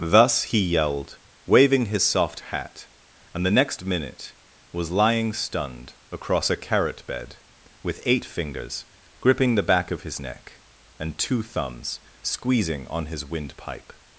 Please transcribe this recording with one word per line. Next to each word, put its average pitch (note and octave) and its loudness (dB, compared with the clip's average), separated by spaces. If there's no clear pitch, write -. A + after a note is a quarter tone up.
Thus G#2+ 6
he A2+ 2
yelled, D#2 0
waving B2+ 6
his G2+ 0
soft - 0
hat: - -8
and F2 0
the F#2 4
next B2 2
minute F2 -6
was E2+ -2
lying A2 2
stunned C2+ -6
across F2 0
a F2 2
carrot F2+ -2
bed, B1 -8
with F2 -4
eight B2+ 2
fingers C2+ -6
gripping B2+ 4
the G#2+ 4
back F2+ 2
of E2+ -4
his - -8
neck - -12
and D#2+ -4
two A#2+ -2
thumbs B1+ -6
squeezing E2+ -2
on D#2+ -4
his D2+ -8
windpipe. C#2+ -8